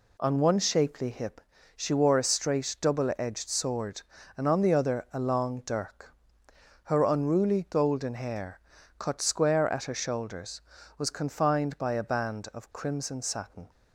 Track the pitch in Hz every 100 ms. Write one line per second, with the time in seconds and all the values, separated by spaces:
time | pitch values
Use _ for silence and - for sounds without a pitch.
0 | _ - 135 139 156 190 - 165 147 -
1 | 127 - 110 - _ _ _ - - 143
2 | 147 135 127 - 151 139 131 - 156 147
3 | 131 - 120 107 - - 135 120 107 98
4 | _ - - - 139 170 196 151 135 123
5 | - 135 127 127 127 127 - 113 98 _
6 | - _ _ _ - _ - _ - 151
7 | 123 147 143 170 202 202 180 156 147 143
8 | 131 120 127 110 92 - _ - - _
9 | - - - - 151 156 156 139 - 123
10 | - 117 110 95 98 - _ - - -
11 | 147 - 147 - 151 151 143 139 127 117
12 | 113 120 113 107 101 117 - - 143 143
13 | 139 135 - 113 95 - 87 _ _